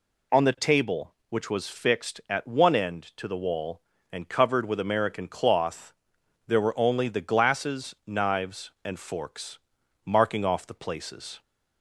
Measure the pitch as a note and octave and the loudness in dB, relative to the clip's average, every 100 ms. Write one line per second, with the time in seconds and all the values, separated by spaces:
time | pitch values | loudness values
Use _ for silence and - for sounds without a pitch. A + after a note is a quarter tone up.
0 | _ _ _ C3 C#3+ C#3+ - C#3+ A2+ E2+ | _ _ _ 4 4 2 2 2 2 -4
1 | - _ _ A2+ - G2+ - - B2 A#2 | -6 _ _ -6 -2 -4 -4 -2 0 2
2 | - - - G2 - A#2+ F3 B2+ F#2 E2+ | -2 -14 -6 -6 -2 4 4 4 0 -6
3 | - - G#2+ F#2 F#2 E2 D#2+ E2+ _ _ | -16 -12 -8 -4 -2 -4 -6 -12 _ _
4 | _ F#2 F2 - B2 B2+ G#2+ G2+ G2 G#2+ | _ -12 -6 2 2 2 0 -2 0 0
5 | G#2 G#2 F#2 - B2+ F#2 E2 - - _ | -2 -4 -12 0 2 4 0 -6 -20 _
6 | _ _ _ _ - A2+ G#2+ - A#2+ B2 | _ _ _ _ 0 2 2 2 0 2
7 | B2+ G#2 E2 A2+ A#2+ C3+ D3 C3+ B2+ - | -2 -4 0 2 4 2 -4 -8 -12 -16
8 | - G#2 G2+ F#2+ F#2+ G2 - _ G2+ F#2 | -6 -2 0 0 -4 -10 -18 _ -10 -8
9 | - F2 D2 - - - _ _ _ _ | -8 -8 -8 -12 -16 -18 _ _ _ _
10 | - G#2+ A2 G#2+ G2 F2+ - - - D#2+ | 2 4 4 2 0 0 -4 -12 -8 -8
11 | - - - - _ _ _ _ | -10 -14 -16 -16 _ _ _ _